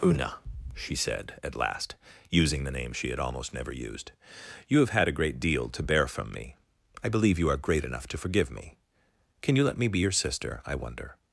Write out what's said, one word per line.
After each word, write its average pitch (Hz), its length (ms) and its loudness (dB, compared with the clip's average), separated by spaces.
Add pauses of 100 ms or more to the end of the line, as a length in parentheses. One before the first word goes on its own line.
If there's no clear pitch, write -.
Una," 156 360 2 (360)
she - 200 -6
said, - 480 -4
at - 120 -6
last, 55 400 -4 (340)
using 78 340 4
the 67 80 -4
name 62 220 -6
she - 160 -4
had 62 100 -4
almost 64 340 -4
never 64 180 -6
used," 60 400 -10 (560)
you 143 120 6
have 131 100 6
had 101 180 4
a 78 60 2
great 71 260 0
deal 64 300 2
to - 140 -6
bear 73 240 4
from - 240 -6
me. 50 240 -12 (480)
I 117 60 0
believe 107 300 6
you 82 100 4
are 71 80 2
great 71 280 0
enough 62 220 -8
to - 100 -6
forgive 92 340 0
me. - 260 -14 (640)
Can 139 140 2
you 135 80 6
let - 140 2
me 120 100 2
be 101 120 0
your 95 120 2
sister, 60 540 -4
I 71 100 -4
wonder - 440 -10 (140)